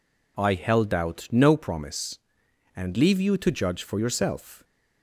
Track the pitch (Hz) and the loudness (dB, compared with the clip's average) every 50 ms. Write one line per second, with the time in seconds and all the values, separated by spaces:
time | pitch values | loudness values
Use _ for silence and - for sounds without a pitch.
0 | _ _ _ _ _ _ _ - 101 104 98 90 - - 113 117 110 104 101 87 | _ _ _ _ _ _ _ -2 0 0 0 0 0 2 2 2 2 2 0 -2
1 | 85 85 85 - - - 117 117 135 147 156 151 - - 87 80 73 - - - | -2 -4 -6 -10 -10 0 2 6 6 6 6 4 0 -6 -6 -6 -6 -8 -10 -10
2 | - - - _ _ _ _ _ _ _ _ _ _ _ _ 92 92 92 87 110 | -10 -10 -12 _ _ _ _ _ _ _ _ _ _ _ _ -8 -8 -4 0 2
3 | 147 185 202 185 190 202 196 - - - - - 101 90 90 - - - - 101 | 2 4 4 2 0 0 0 0 0 -2 -2 0 -2 -2 -2 -4 -8 -6 -4 -2
4 | 110 120 - - 98 160 67 - - - - - _ _ _ _ _ _ _ _ | -2 -2 -2 -2 -2 -2 -4 -8 -10 -18 -20 -20 _ _ _ _ _ _ _ _